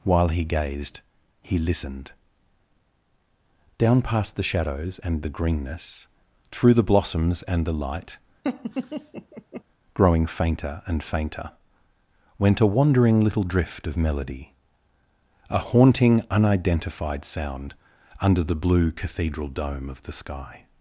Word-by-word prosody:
While 85 -2 +3
he 85 +1 -1
gazed, 75 -3 -4 0.4
he - - -3
listened. 80 -5 -3 1.6
Down 120 +2 +5
past 110 -4 -1
the 100 - -3
shadows 80 +2 -3
and 80 -4 -4
the 80 - -5
greenness, 75 -2 -5 0.4
through 120 -1 +6
the 115 -3 +4
blossoms 90 -4 +2
and 85 -3 -2
the 85 - -3
light, 70 -3 -7 1.8
growing 85 -5 +4
fainter 80 -1 -4
and 80 -4 -4
fainter, 75 -1 -6 0.9
went 100 +1 +4
a - - +8
wandering 120 -1 +5
little 110 0 +1
drift 90 -2 -3
of - - -6
melody, 70 -4 -4 1.0
a - - 0
haunting, 120 -2 +6
unidentified 90 -7 0
sound 70 -4 -5 0.5
under 95 -2 +3
the 85 +2 -2
blue 85 +1 +2
cathedral 80 -3 -6
dome 70 -1 -7
of 65 -1 -14
the - - -11
sky. - - -7
85 Hz, 120 wpm, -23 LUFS, 75-100 Hz, 1.8 s, a